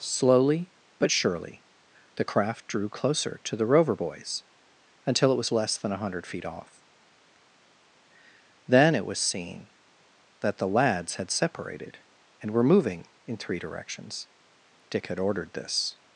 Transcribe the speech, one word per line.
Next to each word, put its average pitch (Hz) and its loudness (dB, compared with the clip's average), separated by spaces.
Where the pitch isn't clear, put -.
Slowly, 139 4
but - 2
surely, - -2
the - -2
craft 110 -2
drew 104 -4
closer - -2
to - -6
the 110 2
Rover 135 4
boys, 76 -8
until 135 4
it 123 2
was 120 -4
less 110 0
than 107 -4
a 98 -2
hundred 92 -4
feet - -8
off. - -12
Then 139 8
it 101 0
was 98 -6
seen 92 -6
that 104 0
the 104 -2
lads 98 2
had 92 -8
separated - -6
and 107 -6
were 117 4
moving 127 4
in 113 -8
three 92 -6
directions. 90 -12
Dick - -4
had 90 -4
ordered 95 -2
this. - -6